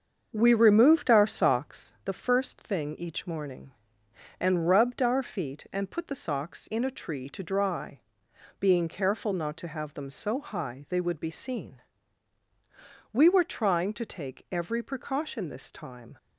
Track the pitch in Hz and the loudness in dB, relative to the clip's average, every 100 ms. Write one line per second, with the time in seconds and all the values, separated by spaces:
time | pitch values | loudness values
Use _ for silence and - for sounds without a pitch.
0 | _ _ _ 214 233 226 226 208 269 320 | _ _ _ 2 4 8 8 8 8 6
1 | - 220 208 - 160 127 - - - _ | 6 6 6 2 2 2 -2 -16 -18 _
2 | - 185 - 247 262 - - 180 147 - | -8 -6 0 0 0 -12 -6 -4 -4 -6
3 | 170 - - 165 143 127 135 _ _ _ | -8 -8 -6 -6 -6 -10 -14 _ _ _
4 | _ _ - _ 185 180 165 190 247 - | _ _ -20 _ 0 2 4 4 4 0
5 | 247 254 247 - 143 147 - 196 202 - | 0 0 -2 -6 -6 -8 -8 -6 -4 -6
6 | - - - 139 156 - - 220 254 262 | -6 -8 -4 -4 -4 -10 -6 -4 -4 -6
7 | - 143 135 - 170 196 202 156 147 135 | -8 -6 -8 -10 -4 0 0 -2 -8 -14
8 | _ _ _ _ - _ 196 180 170 - | _ _ _ _ -20 _ 2 4 2 0
9 | 190 214 214 190 151 151 170 151 151 - | -2 0 -2 -2 -2 -4 -8 -6 -6 -6
10 | 139 - 208 254 - 196 135 131 147 180 | -8 -6 -4 -4 -4 -6 -4 -8 -4 -2
11 | 175 165 160 - - 247 110 135 _ _ | 0 -2 -6 -6 -6 -6 -8 -16 _ _
12 | _ _ _ _ _ _ _ - - - | _ _ _ _ _ _ _ -20 -20 -20
13 | _ 220 330 381 - - 208 170 190 214 | _ 4 6 6 0 0 2 2 0 -4
14 | 226 - 135 - _ 175 175 233 226 262 | -8 -6 -8 -10 _ -6 -2 -6 -4 -8
15 | - 269 311 - 165 143 - - 135 123 | -4 -4 -4 -6 -6 -8 -14 -14 -12 -12
16 | 117 143 _ | -16 -18 _